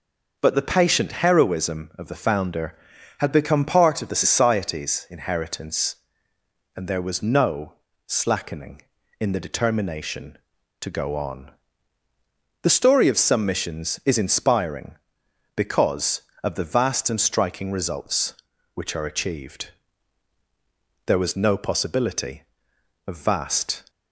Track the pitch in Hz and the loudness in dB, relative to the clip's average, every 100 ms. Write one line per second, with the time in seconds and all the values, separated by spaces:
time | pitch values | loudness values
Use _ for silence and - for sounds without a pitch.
0 | _ _ _ _ 131 135 - 185 175 - | _ _ _ _ 4 4 2 2 4 2
1 | 98 - 175 175 113 82 82 80 80 - | 0 0 4 6 6 2 -2 -4 -8 -12
2 | 85 78 - 104 92 82 80 - _ - | -12 -2 2 2 0 -2 -6 -8 _ -20
3 | - _ 143 151 147 147 143 180 170 151 | -20 _ 2 2 4 0 4 6 6 4
4 | 117 101 - - 123 107 90 80 71 - | -4 0 0 4 4 4 0 -6 -4 -6
5 | - 85 92 87 80 - 80 - - - | -8 -10 -4 -2 -4 -8 -8 -4 -4 -6
6 | _ _ _ _ _ _ _ - 90 92 | _ _ _ _ _ _ _ -10 -4 -2
7 | 90 90 104 139 117 73 78 _ _ _ | -2 -4 2 2 2 -2 -10 _ _ _
8 | - - - 107 - 80 69 69 _ _ | -8 -4 0 0 -2 -12 -12 -18 _ _
9 | _ _ 104 92 87 - 117 110 95 78 | _ _ -2 -2 -4 -2 0 0 -4 -6
10 | - - 71 76 _ _ _ _ 101 82 | -8 -10 -12 -18 _ _ _ _ -8 -6
11 | 71 73 71 65 65 _ _ _ _ _ | -4 -4 -6 -8 -16 _ _ _ _ _
12 | _ _ _ _ _ _ - - 254 269 | _ _ _ _ _ _ 0 4 6 6
13 | 165 110 - 120 101 90 90 80 82 - | 4 2 2 2 2 -2 -4 -6 -8 -2
14 | - 113 92 - - 120 85 71 - - | 0 0 0 0 2 2 0 -6 -12 -20
15 | _ _ _ _ _ - 101 - 98 71 | _ _ _ _ _ -4 -2 2 2 0
16 | - - _ _ 101 85 82 120 131 131 | -4 -6 _ _ -6 -4 0 2 2 0
17 | - 113 - - 92 - 95 95 87 71 | -2 0 0 0 -2 -2 -4 -4 -4 -6
18 | - - - - _ _ _ - 87 82 | -6 -4 -4 -8 _ _ _ -8 -6 -4
19 | 76 - 95 80 67 - - _ _ _ | -4 -4 -4 -6 -12 -14 -16 _ _ _
20 | _ _ _ _ _ _ _ _ _ _ | _ _ _ _ _ _ _ _ _ _
21 | - 92 87 98 107 98 - 87 87 127 | 0 2 2 0 0 0 -2 -4 -2 -2
22 | 113 - 67 67 _ _ _ _ _ _ | -2 -4 -8 -12 _ _ _ _ _ _
23 | - 82 107 90 71 - - - - _ | -12 -2 0 0 -2 -4 -4 -10 -12 _
24 | _ | _